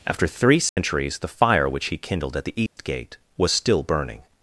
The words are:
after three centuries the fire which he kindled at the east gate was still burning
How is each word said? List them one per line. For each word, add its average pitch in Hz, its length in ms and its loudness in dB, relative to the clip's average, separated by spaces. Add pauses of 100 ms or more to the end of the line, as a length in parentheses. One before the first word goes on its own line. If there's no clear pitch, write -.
after - 180 0
three 127 340 4
centuries 71 600 -4
the - 80 -8
fire 90 420 4
which 67 180 -4
he 78 100 -4
kindled 73 380 -4
at 71 120 -4
the - 100 -6
east - 300 -4
gate 64 320 -8 (200)
was 90 140 2
still 90 320 2
burning 64 400 -2 (200)